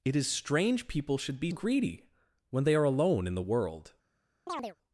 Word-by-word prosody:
It 130 +2 0
is 140 -2 +2
strange 185 - +1
people 140 -3 -2
should 135 -1 -5
be 165 +4 -2
greedy, 235 +9 -1 0.5
when 130 +1 +1
they 155 0 +5
are 150 - +5
alone 145 - +3
in 90 - -3
the 90 - -2
world!" 90 -6 -2
140 Hz, 170 wpm, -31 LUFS, 130-165 Hz, 0.5 s, they